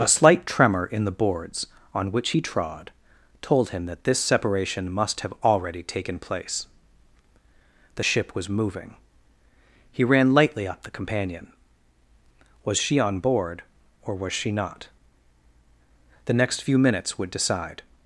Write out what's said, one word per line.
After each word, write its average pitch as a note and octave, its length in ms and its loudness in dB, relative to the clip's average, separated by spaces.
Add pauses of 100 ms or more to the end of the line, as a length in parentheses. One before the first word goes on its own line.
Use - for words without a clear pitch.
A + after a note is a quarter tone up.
A A#2 60 0
slight E3+ 400 6
tremor G2 400 4
in G#2+ 180 -2
the F#2 120 -2
boards F2+ 500 -2 (260)
on G2 180 -2
which A#2+ 200 -2
he D#3+ 120 2
trod D#2+ 520 -6 (480)
told C3 300 2
him F2+ 160 -6
that E2+ 180 -10
this B2+ 120 2
separation G2 720 0
must G#2 320 -2
have F#2+ 120 -8 (100)
already F2+ 400 2
taken F2+ 360 -8
place. - 480 -8 (1300)
The G2+ 80 -4
ship - 320 -2
was F#2 120 -6
moving. G2+ 500 -6 (960)
He B2+ 140 0
ran C3 300 4
lightly C#3+ 320 4
up F#2 160 -10
the - 80 -16
companion. F#2+ 560 -6 (1160)
Was G#2+ 140 -2
she - 220 0
on G2+ 220 0
board F#2 420 0 (400)
or G#2 120 -6
was F#2 180 -6
she - 180 -4
not? G2+ 380 -4 (1400)
The A#2+ 80 0
next B2 260 0
few C3+ 160 2
minutes B2 400 2
would F#2 140 -6
decide. E2+ 500 -4 (240)